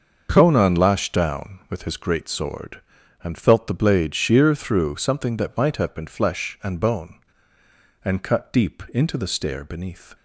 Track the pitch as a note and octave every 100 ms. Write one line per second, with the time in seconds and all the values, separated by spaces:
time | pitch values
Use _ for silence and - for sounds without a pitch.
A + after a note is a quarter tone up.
0 | _ _ - G3+ F3 C#3 G2 E2+ F#2+ G2
1 | - F#2+ D#2+ C#2+ D2 F#2+ _ - - -
2 | F2+ E2 - - D2 C#2+ - - _ _
3 | _ _ F2 D#2+ - A2+ - F2+ G#2 F#2+
4 | D#2 - - A#2+ D3+ D3 - G2+ D2+ D2
5 | - C#3 B2 A2+ G#2 - C#3+ - E2+ -
6 | D#2+ - G#2 D#2+ - - G2+ F2 G#2+ G#2+
7 | D#2+ - _ _ _ _ _ _ _ _
8 | G2+ F#2+ - A#2 - B2+ G2+ - - A#2
9 | D#3+ C#3 F#2+ - D2+ C2+ D2 E2+ F#2 E2
10 | - -